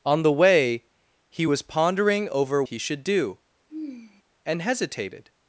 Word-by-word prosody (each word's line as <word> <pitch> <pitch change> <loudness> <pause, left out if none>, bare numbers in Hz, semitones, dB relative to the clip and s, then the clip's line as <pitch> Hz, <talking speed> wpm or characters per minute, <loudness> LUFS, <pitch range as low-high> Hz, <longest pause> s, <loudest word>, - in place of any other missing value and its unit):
On 150 +3 +2
the 155 - +5
way 140 -8 +4 0.4
he 165 - -3
was 145 -3 +1
pondering 205 +6 +1
over 140 0 0
he 115 - -10
should 140 +5 -5
do, 200 +1 -1 1.1
and 165 +1 -4
hesitated. 255 +1 -5
155 Hz, 130 wpm, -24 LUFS, 140-190 Hz, 1.1 s, the